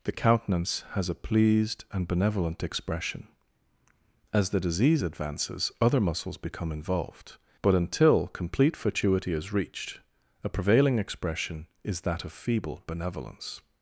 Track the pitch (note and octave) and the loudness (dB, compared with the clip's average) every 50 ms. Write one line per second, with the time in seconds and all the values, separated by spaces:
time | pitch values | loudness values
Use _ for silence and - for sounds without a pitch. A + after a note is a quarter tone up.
0 | _ - - - - A2+ A#2 A2+ - - F#2+ E2+ E2+ - - - - - - G2+ | _ -6 -6 2 4 4 4 4 4 0 0 0 0 -2 -4 -6 -8 -6 -4 -4
1 | F2+ F2+ E2 - - - A2 A2 A2 A2 G#2+ A2 G#2+ G#2+ - - - _ - F#2+ | -2 -2 -4 -6 -4 0 4 4 6 6 4 4 2 0 -4 -10 -12 _ -4 -4
2 | F2+ E2+ F2+ F2 F#2+ G#2+ G#2 G2+ F2 E2 E2 - F#2 E2 - - - - F2 E2+ | -2 0 0 2 2 2 0 0 -2 -2 -2 -4 -6 -6 -6 -6 -6 -4 -6 -4
3 | - - - - - - _ _ _ _ _ _ _ _ _ _ _ _ _ _ | -6 -8 -8 -10 -16 -18 _ _ _ _ _ _ _ _ _ _ _ _ _ _
4 | _ _ _ _ _ _ - G#2+ F#2+ - - F#2+ E2+ F2 E2 F2 A#2 D3 E3 D3 | _ _ _ _ _ _ 2 2 2 2 0 0 0 0 2 4 4 4 4 2
5 | G2+ E2 D#2+ - D2+ D2+ D2 - - - G2+ - - - - _ A#2 A#2+ C#3+ C3 | 0 -4 -4 -6 -6 -6 -4 -6 -6 -6 -6 -6 -6 -6 -2 _ 2 4 4 4
6 | G#2 F2 D#2+ - - - F2 - - D#2+ - - F2 E2 D2+ D2+ D2+ F2+ F#2 F2 | 2 2 0 -2 -6 -8 -10 -8 -8 -10 -6 -6 -6 -4 -4 -6 -4 -2 -2 -2
7 | D#2 - - - - - - _ _ _ _ _ - G2+ F#2 F2+ F2 F2 - - | -2 -6 -10 -20 -20 -20 -20 _ _ _ _ _ 2 4 4 4 2 0 2 4
8 | D#3+ D#3+ B2 F2 E2+ - - - F2+ E2 - - C3+ D#3 - - - G#2+ - - | 6 6 6 4 2 -2 -6 -8 -6 -4 2 2 2 2 2 0 -4 -2 -2 2
9 | - G2 F#2+ F#2 - F#2 E2 D#2 E2 G2 G2+ G2+ E2+ - - - - - - - | 2 4 2 2 2 -2 -4 -4 -4 -2 -2 -2 -2 -2 -8 -12 -12 -12 -14 -18
10 | _ _ _ _ _ _ _ _ - - - - F2+ G2 A2 B2+ C#3+ C#3 B2+ A2+ | _ _ _ _ _ _ _ _ -8 -4 -4 -2 2 4 4 6 4 4 2 0
11 | G2 - - - - E2+ D#2+ - - - E2 D#2 D#2+ _ _ _ _ - F#2 - | -2 -4 -6 -6 -4 -4 -4 -4 -6 -8 -8 -10 -12 _ _ _ _ -6 -6 -4
12 | - F#2 E2+ E2+ - F2 - - - - A#2 A2 - D#2 - - _ - E2 E2+ | -2 -4 -4 -4 -6 -10 -12 -6 -4 -2 -2 0 -2 -4 -8 -8 _ -8 -6 -4
13 | E2+ F2+ F2 D2 B1+ G#1 - _ - - - - _ _ _ _ | -4 -4 -6 -6 -10 -10 -12 _ -12 -12 -12 -14 _ _ _ _